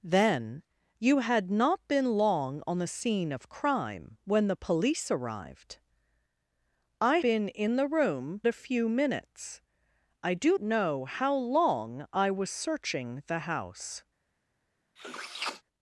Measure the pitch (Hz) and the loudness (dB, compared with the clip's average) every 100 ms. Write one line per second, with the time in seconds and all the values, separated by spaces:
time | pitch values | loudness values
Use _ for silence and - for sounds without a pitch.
0 | 175 190 214 147 110 135 _ _ _ _ | 4 4 6 2 -2 -10 _ _ _ _
1 | 233 277 226 240 185 208 262 381 - 285 | 4 4 4 0 2 2 4 2 0 2
2 | 254 208 214 170 131 143 - 180 175 - | 2 2 2 2 -2 -4 -4 -2 -2 -4
3 | 240 208 165 135 - - 294 254 117 95 | -2 0 -2 -4 -10 -2 0 0 -2 -8
4 | 71 110 - 214 202 185 - 165 233 320 | -14 -16 0 2 2 0 0 2 2 0
5 | - 156 120 107 67 67 _ - _ _ | -2 -4 -2 -6 -10 -16 _ -20 _ _
6 | _ _ _ _ _ _ _ _ _ _ | _ _ _ _ _ _ _ _ _ _
7 | 233 330 254 220 202 - 208 247 277 320 | 4 4 4 2 0 -2 0 2 2 2
8 | 254 135 135 196 233 - - 247 226 240 | 2 0 -6 -2 -2 -2 -4 0 0 2
9 | 285 196 - - - - _ _ _ _ | 0 -2 -6 -18 -16 -16 _ _ _ _
10 | _ _ 170 180 294 381 208 220 180 139 | _ _ -4 0 2 2 0 0 0 -2
11 | 131 - 262 277 240 285 339 131 113 123 | -6 -2 0 0 2 2 2 0 -4 -10
12 | - 196 196 196 190 - - 311 - 143 | -6 0 0 0 -4 -4 -4 -4 -4 -6
13 | 120 127 - 165 156 151 90 - - - | -6 -10 -6 -6 -4 -6 -6 -12 -14 -14
14 | _ _ _ _ _ _ _ _ _ _ | _ _ _ _ _ _ _ _ _ _
15 | - - - - - - _ _ | -14 -12 -12 -8 -8 -8 _ _